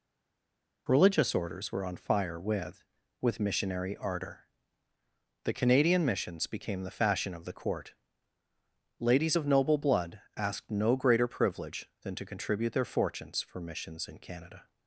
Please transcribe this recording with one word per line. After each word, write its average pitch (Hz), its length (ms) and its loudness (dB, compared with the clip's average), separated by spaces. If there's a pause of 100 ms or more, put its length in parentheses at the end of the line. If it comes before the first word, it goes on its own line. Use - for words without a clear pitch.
(880)
Religious 156 480 6
orders 90 380 -2
were 101 100 -2
on 90 140 -4
fire 90 420 0
with 92 460 -2 (340)
with 120 220 0
missionary 95 560 -2
ardor. - 480 -6 (1000)
The 123 80 0
Canadian 151 540 4
missions 92 420 -2
became 95 360 -6
the 92 140 -8
fashion 101 360 0
of 85 100 -10
the 87 80 -8
court. - 420 -6 (1040)
Ladies 139 380 2
of 151 140 0
noble 143 320 4
blood 98 420 0 (160)
asked 101 320 -4
no 107 260 2
greater 120 320 4
privilege 87 600 -2 (140)
than 98 140 -6
to 98 80 -8
contribute 107 500 -4
their 127 120 0
fortunes 87 560 -2
for - 200 -10
missions 82 480 -10
in 82 100 -14
Canada. 87 460 -14 (220)